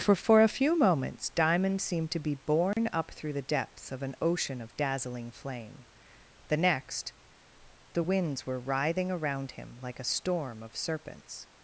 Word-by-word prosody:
For 205 - +6
for 220 +4 +7
a 220 - +9
few 280 +9 +2
moments, 180 - +2
Diamond 175 +4 +3
seemed 165 -4 -1
to 165 - -1
be 150 -1 -2
borne 175 +11 +1
up 165 -1 -2
through 150 -1 -7
the 140 - -3
depths 145 0 -3
of 130 0 -7
an 135 -1 -5
ocean 165 -6 0
of 115 -1 -12
dazzling 125 -4 -3
flame; 125 -3 -11 0.6
the 150 - +2
next, 160 -6 +1 0.8
the 170 - +1
winds 170 -6 0
were 130 -1 -4
writhing 155 +8 0
around 140 -6 -3
him 120 - -14
like 125 0 -9
a 130 - -7
storm 145 -13 -1
of 115 0 -14
serpents. 160 +4 -6
155 Hz, 170 wpm, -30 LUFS, 130-180 Hz, 0.8 s, a